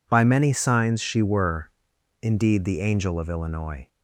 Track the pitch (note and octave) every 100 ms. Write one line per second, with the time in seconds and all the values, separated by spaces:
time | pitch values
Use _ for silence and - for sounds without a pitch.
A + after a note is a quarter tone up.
0 | _ A#2 A#2 C3 D3 B2+ - A#2+ A2+ A2+
1 | - A2+ G2+ G2+ F2+ E2 D#2+ _ _ _
2 | _ _ A2+ G#2+ A2 G#2 F2+ E2 G#2 G#2
3 | F#2 E2+ E2 E2+ E2 D#2+ D#2+ C#2+ B1+ _